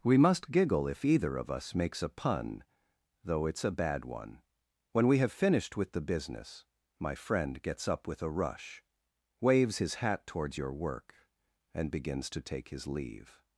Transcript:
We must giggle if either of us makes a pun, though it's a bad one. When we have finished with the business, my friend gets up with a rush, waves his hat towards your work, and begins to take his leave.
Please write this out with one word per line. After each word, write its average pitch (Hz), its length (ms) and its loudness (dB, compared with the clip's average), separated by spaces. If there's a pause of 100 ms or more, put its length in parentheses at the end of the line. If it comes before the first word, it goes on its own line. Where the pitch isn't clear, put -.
We 127 140 8
must 170 320 6
giggle 123 380 2
if 69 180 -4
either 98 320 2
of 64 140 -6
us 65 240 -8
makes 87 260 0
a 82 80 -4
pun, 60 540 -4 (600)
though 78 220 0
it's 78 180 -4
a 107 80 0
bad 76 320 -2
one. 57 380 -12 (520)
When 117 140 6
we 135 120 6
have 127 120 2
finished - 460 0
with 101 140 -2
the 87 100 -2
business, 76 640 -6 (340)
my 76 140 -2
friend 73 480 -2
gets - 260 -6
up 82 200 -2
with 78 160 -6
a 82 60 -2
rush, - 540 -6 (560)
waves 127 380 4
his 85 180 -2
hat 107 300 -2
towards 76 320 -4
your 67 180 -4
work, 71 420 -6 (600)
and 80 160 -2
begins 69 400 -4
to 82 100 -6
take - 280 -8
his 67 180 -10
leave. 64 560 -8 (140)